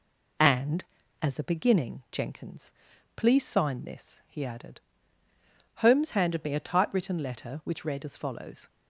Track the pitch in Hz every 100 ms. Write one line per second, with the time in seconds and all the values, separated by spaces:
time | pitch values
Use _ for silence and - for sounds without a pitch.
0 | _ _ _ _ 151 127 139 170 - _
1 | _ _ 143 - 120 165 240 196 120 127
2 | _ - 123 - 120 - - _ _ _
3 | _ - 226 269 - 196 151 127 135 -
4 | - - _ - 131 117 120 123 _ _
5 | _ _ _ _ _ _ _ - 226 269
6 | 302 214 175 165 151 143 - 180 208 190
7 | - 175 135 120 120 151 - 165 156 139
8 | 143 - 139 117 - - - _